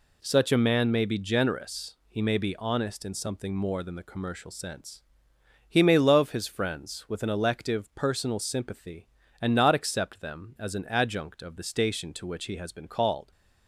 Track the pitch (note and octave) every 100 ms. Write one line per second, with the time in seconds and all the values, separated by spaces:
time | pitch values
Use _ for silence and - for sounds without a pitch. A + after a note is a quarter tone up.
0 | _ _ - C#3 C3 B2+ A#2 A#2+ A#2+ A2+
1 | A2 G#2+ G2 A#2 B2+ F#2+ - - - _
2 | _ A2 G#2+ G#2+ G2+ F#2 A2+ A#2+ G#2+ -
3 | G2+ F#2+ A2 G2 G2 G2 G2 F#2 F2+ F2
4 | - F#2+ F#2 F2 D#2+ - F#2 D#2 - -
5 | _ _ _ _ _ _ _ E3 E3+ E3
6 | C3+ D3 D3 A#2+ - - F#2 D#2 C#2 -
7 | - G#2+ A2 G#2 A2+ A#2 - A2+ G2+ -
8 | C#3 C3 B2+ G#2+ - B2+ B2 - - E2
9 | - _ _ _ A#2 A#2 C3 D3+ - -
10 | F#2 - D#2+ D2+ G2+ - G#2 G2 - A2+
11 | B2 G#2 D2+ - F2 E2+ - - A2 -
12 | E2 - F2+ E2+ - F#2 F2 - D#2+ -
13 | A2+ D2+ - _ _ _